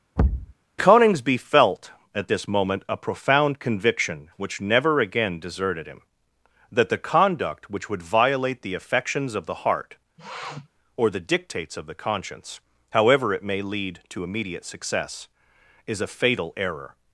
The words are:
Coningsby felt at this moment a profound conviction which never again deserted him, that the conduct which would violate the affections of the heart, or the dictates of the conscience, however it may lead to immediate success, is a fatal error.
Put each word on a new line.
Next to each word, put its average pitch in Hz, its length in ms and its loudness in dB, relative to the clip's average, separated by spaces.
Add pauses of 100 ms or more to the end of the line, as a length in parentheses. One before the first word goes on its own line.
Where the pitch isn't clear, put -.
(800)
Coningsby 185 560 6
felt 117 540 2 (240)
at 101 160 -6
this 101 200 -2
moment 98 400 0
a 101 80 -4
profound 139 640 0
conviction 95 800 -2
which 98 240 -8
never 131 380 2
again 101 400 -2
deserted 87 480 -6
him, 71 140 -20 (720)
that 113 160 4
the 107 120 -2
conduct 160 680 0
which 98 220 -8
would 87 240 -6
violate 131 480 2
the 92 140 -4
affections 127 580 -2
of 92 120 -4
the - 200 -8
heart, 92 300 -2 (1000)
or 117 120 4
the 95 120 -2
dictates 101 560 -4
of 80 80 -12
the 78 100 -14
conscience, - 640 -6 (300)
however 117 440 4
it 92 80 -4
may 101 200 -4
lead 98 480 -8
to 90 160 -8
immediate 90 400 -8
success, - 640 -8 (580)
is 104 140 -6
a 101 60 -2
fatal 117 500 -2
error. 80 380 -6 (180)